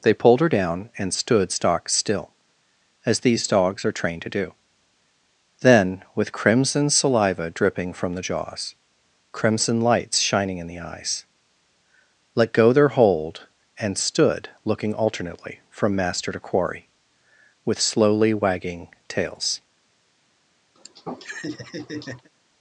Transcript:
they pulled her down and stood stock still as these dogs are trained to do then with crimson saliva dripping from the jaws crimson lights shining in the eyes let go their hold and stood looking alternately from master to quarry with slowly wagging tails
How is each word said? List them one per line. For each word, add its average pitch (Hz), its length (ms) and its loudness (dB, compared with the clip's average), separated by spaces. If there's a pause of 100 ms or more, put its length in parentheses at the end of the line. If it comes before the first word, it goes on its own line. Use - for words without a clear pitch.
they 113 120 4
pulled 123 260 6
her 165 100 0
down 95 480 -2
and 95 160 -6
stood 98 380 -2
stock - 360 -2
still - 440 -4 (720)
as 117 160 0
these 117 260 2
dogs 98 380 0
are 110 60 0
trained 85 320 -6
to - 80 -10
do 95 240 -6 (1040)
then 98 440 6 (120)
with 104 160 -2
crimson 135 580 2
saliva 101 640 2
dripping 90 420 0
from 90 220 -4
the 92 80 -6
jaws - 500 -8 (580)
crimson 113 480 0
lights 113 380 0
shining 98 400 0
in 85 80 -10
the 82 140 -12
eyes - 460 -10 (1080)
let 113 180 2
go 117 220 6
their 147 160 6
hold 87 580 2 (300)
and 101 180 -4
stood - 540 0 (160)
looking 107 300 -4
alternately 87 640 -6 (100)
from 104 260 -2
master 92 360 -4
to 92 80 -10
quarry - 500 -4 (720)
with 110 160 -2
slowly 107 540 2
wagging 90 540 -4 (200)
tails - 540 -6 (3000)